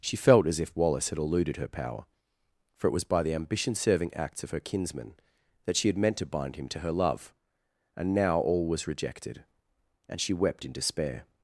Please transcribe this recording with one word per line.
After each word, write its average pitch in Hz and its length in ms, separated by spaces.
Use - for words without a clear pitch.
She - 160
felt 113 300
as 80 120
if 80 160
Wallace 82 360
had 80 80
eluded 78 380
her 69 100
power, 60 380
for - 120
it - 60
was 85 100
by 85 180
the 80 140
ambition 104 400
serving 87 400
acts - 280
of - 60
her 80 100
kinsman 82 540
that 90 120
she - 100
had 95 100
meant 107 200
to - 80
bind 69 300
him 71 140
to - 100
her 82 140
love; 85 420
and 92 160
now 92 260
all 85 260
was 82 220
rejected, - 560
and - 140
she - 100
wept 90 320
in 65 80
despair. 67 540